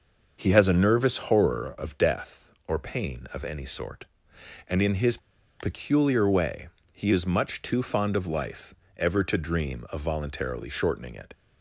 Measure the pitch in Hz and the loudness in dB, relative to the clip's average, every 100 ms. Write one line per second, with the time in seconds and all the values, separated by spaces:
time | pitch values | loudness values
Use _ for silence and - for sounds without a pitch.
0 | _ _ _ _ 98 104 95 87 101 120 | _ _ _ _ 6 6 6 6 6 4
1 | 131 - - 107 82 58 65 - 71 - | 4 2 2 4 4 0 -6 -8 -10 0
2 | 82 - - - - _ - 78 - - | 0 0 -8 -18 -20 _ -6 -4 -4 -6
3 | 87 62 64 67 69 76 69 - - - | -6 -8 -10 -8 -8 -8 -4 -4 -4 -12
4 | - _ _ - - - - 92 101 95 | -20 _ _ -20 -20 -20 -2 2 2 2
5 | 120 117 _ _ _ _ - - - 147 | 2 0 _ _ _ _ -6 -6 0 2
6 | 143 123 101 95 73 50 80 _ _ - | 4 4 4 4 2 -4 -14 _ _ -4
7 | 101 95 90 92 - - - 120 127 107 | 2 2 2 0 0 -6 -2 -2 0 0
8 | 104 101 90 78 60 - - - _ - | 0 -2 -2 -4 -4 -10 -18 -20 _ -2
9 | 85 98 90 101 80 82 71 62 57 73 | 0 2 0 -2 0 -2 -2 -6 -8 -6
10 | 78 76 73 - 65 60 57 - 87 67 | -4 -4 -6 -6 -6 -6 -8 -2 -2 -2
11 | 62 53 - - _ _ | -8 -14 -18 -20 _ _